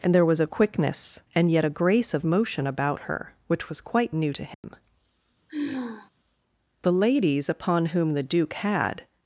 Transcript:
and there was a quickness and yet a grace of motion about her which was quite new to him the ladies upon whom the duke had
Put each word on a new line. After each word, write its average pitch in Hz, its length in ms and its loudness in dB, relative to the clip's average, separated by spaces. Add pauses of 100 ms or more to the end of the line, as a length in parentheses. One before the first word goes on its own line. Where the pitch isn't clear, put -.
and 175 140 4
there 175 100 6
was 160 140 2
a 156 80 2
quickness - 720 -2 (160)
and 170 160 4
yet 160 140 4
a 151 40 2
grace 185 440 2
of 139 100 -2
motion 165 420 0
about 139 360 -2
her - 320 -8 (140)
which 165 200 -2
was - 140 -10
quite 233 320 -2
new 156 180 0
to - 140 -6
him - 320 -16 (2000)
the 180 80 2
ladies 185 580 2
upon 170 360 0
whom 160 280 0
the 143 100 0
duke 160 300 0
had 156 500 -2 (220)